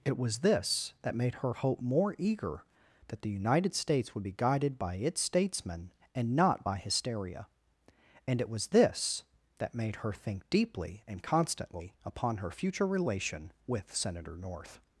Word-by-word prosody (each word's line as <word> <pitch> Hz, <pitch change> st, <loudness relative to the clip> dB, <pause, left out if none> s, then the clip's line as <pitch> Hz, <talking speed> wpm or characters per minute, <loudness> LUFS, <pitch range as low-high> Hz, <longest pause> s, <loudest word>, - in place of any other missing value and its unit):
It 135 Hz, -3 st, 0 dB
was 120 Hz, -2 st, -1 dB
this -, -, +3 dB
that -, -, -2 dB
made 125 Hz, +1 st, 0 dB
her 130 Hz, -3 st, -2 dB
hope 130 Hz, +1 st, 0 dB
more 155 Hz, +12 st, +2 dB
eager 205 Hz, +6 st, -2 dB, 0.5 s
that -, -, -10 dB
the 110 Hz, -, -4 dB
United 135 Hz, -, +2 dB
States 140 Hz, -7 st, +1 dB
would 105 Hz, -2 st, -5 dB
be 100 Hz, -, -5 dB
guided 135 Hz, +6 st, +1 dB
by 90 Hz, -2 st, -3 dB
its 150 Hz, -, -1 dB
statesmen 95 Hz, -, 0 dB, 0.2 s
and 120 Hz, -1 st, 0 dB
not 185 Hz, +4 st, +5 dB
by 100 Hz, 0 st, -1 dB
hysteria, 100 Hz, -1 st, -2 dB, 0.8 s
and 125 Hz, -1 st, +1 dB
it 125 Hz, -, -1 dB
was 110 Hz, -3 st, -3 dB
this -, -, +5 dB, 0.4 s
that -, -, -5 dB
made 110 Hz, -2 st, -3 dB
her 110 Hz, -3 st, -4 dB
think 95 Hz, 0 st, -8 dB
deeply 185 Hz, -, 0 dB
and 100 Hz, -4 st, -10 dB
constantly 100 Hz, -, 0 dB
upon 110 Hz, +2 st, -3 dB
her -, -, -6 dB
future 190 Hz, +1 st, 0 dB
relation 100 Hz, -, -1 dB
with 120 Hz, -6 st, -4 dB
Senator 85 Hz, -4 st, -3 dB
North. 90 Hz, -1 st, -11 dB
120 Hz, 165 wpm, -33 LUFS, 100-150 Hz, 0.8 s, not